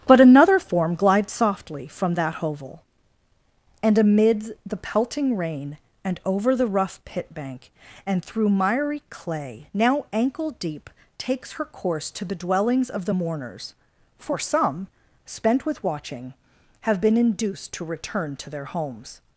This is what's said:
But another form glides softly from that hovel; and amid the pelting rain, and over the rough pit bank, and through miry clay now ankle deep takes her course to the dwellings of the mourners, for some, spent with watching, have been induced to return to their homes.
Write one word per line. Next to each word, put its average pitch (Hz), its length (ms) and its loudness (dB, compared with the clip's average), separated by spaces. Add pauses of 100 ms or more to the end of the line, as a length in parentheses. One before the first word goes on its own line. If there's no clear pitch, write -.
But 262 120 10
another 277 400 10
form 170 360 -2
glides 202 360 2
softly 185 560 -4
from 175 280 -4
that 160 200 -4
hovel; 151 460 -8 (1000)
and 220 160 4
amid 214 560 4 (100)
the 190 120 -6
pelting 240 600 -2
rain, 151 400 -6 (260)
and 185 220 -4
over 202 300 0
the 247 100 2
rough 190 400 -2
pit - 300 -8
bank, 135 360 -12 (320)
and 190 220 -2
through 214 240 0
miry 240 600 0
clay 147 640 -10
now 247 360 2
ankle 262 400 -2
deep 156 380 -8 (300)
takes - 340 -6
her 302 120 -6
course - 440 -6
to - 160 -10
the 185 100 -6
dwellings 208 540 0
of 185 160 -8
the 202 80 -2
mourners, 160 600 -6 (440)
for - 220 -6
some, 190 480 -2 (380)
spent 247 420 0
with 311 160 -4
watching, 139 520 -8 (480)
have 208 180 0
been 220 180 4
induced 214 540 -2
to - 120 -10
return 156 520 -6
to - 140 -16
their 143 160 -10
homes. 139 540 -8 (180)